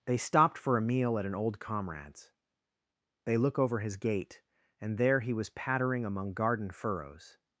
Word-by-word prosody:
They 125 -1 +1
stopped 155 +6 +5
for 130 -3 +2
a - - 0
meal 120 0 +1
at 100 - -3
an 100 -1 -4
old 105 +1 -2
comrade's. 85 -10 -8 0.9
They 115 0 +2
look 140 +4 +2
over 125 -3 +2
his 105 -2 -5
gate, 105 -2 -3 0.4
and 105 0 -5
there 130 +2 +5
he 125 0 -3
was 110 -2 -4
pattering 130 -2 -1
among 100 -1 -5
garden 110 0 0
furrows. 90 -9 -7
110 Hz, 175 wpm, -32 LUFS, 100-125 Hz, 0.9 s, stopped